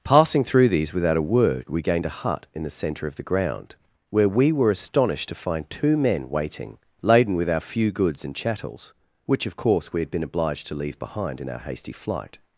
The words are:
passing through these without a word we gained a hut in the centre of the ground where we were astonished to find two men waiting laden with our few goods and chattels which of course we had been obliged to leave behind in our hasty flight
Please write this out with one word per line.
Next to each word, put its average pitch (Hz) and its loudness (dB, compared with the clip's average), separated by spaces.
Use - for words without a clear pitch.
passing 151 6
through 127 6
these 78 0
without 85 2
a 80 2
word 80 0
we 78 -2
gained 85 0
a - -8
hut - -6
in 80 -8
the 76 -6
centre 78 -4
of 73 -8
the 71 -12
ground 76 -2
where 104 4
we 123 4
were 131 4
astonished 98 0
to 82 -6
find 80 -6
two 151 0
men 95 0
waiting 73 -6
laden 113 4
with 85 0
our 80 0
few 110 0
goods 90 0
and 69 -8
chattels - -6
which 131 0
of 101 -6
course 101 2
we 87 -2
had 80 -2
been 82 -2
obliged 78 -2
to 78 -8
leave 73 -6
behind 73 -8
in 67 -8
our 60 -8
hasty 67 -10
flight 71 -8